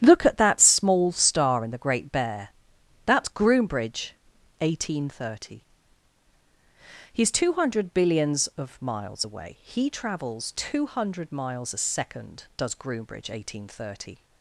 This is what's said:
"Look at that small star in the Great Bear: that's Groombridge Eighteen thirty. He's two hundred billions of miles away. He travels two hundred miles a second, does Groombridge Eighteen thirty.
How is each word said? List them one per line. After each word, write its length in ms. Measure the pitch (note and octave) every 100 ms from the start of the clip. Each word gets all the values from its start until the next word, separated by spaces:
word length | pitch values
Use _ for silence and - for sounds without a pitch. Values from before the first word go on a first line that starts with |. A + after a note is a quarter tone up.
"Look 220 | A#3+ F4
at 120 | - -
that 220 | G#3+ -
small 520 | - - G3 F#3 F3+
star 520 | F3 - - C3+ B2
in 60 | A2+
the 80 | A#2+
Great 340 | C#3 B2 -
Bear: 380 | C#3+ A#2 G#2 G2+ _ _ _ _ _
that's 240 | - C4+ -
Groombridge 840 | - G#3 B3+ G#3+ C3+ A2+ - - _ _ _ _ _
Eighteen 500 | D#3+ D#3+ - D3 C#3+
thirty. 580 | - A#2+ G#2+ - A2+ _ _ _ _ _ _ _ _ _ _ _ _ - - -
He's 160 | - A3+
two 240 | - F4
hundred 420 | F4 D4+ A3 F#3
billions 540 | F#3 F3+ D#3+ D3 C#3+ - -
of 220 | C3+ -
miles 460 | B2+ G#2+ G2 G#2+
away. 340 | G#2+ G#2 D#2+ -
He 260 | - A#3+ C#4
travels 640 | - A#3 F3+ B2+ A2+ -
two 300 | - - D4
hundred 460 | D4 - G#3 F3+ D#3+
miles 420 | C#3+ C3 B2 B2
a 60 | -
second, 680 | - - B2 A#2+ A2 A#2 - -
does 180 | B2
Groombridge 580 | - C3+ A#2 A2 G#2 -
Eighteen 340 | A2 G2+ G#2+ G2+
thirty. 520 | - A2 G2+ - - _ _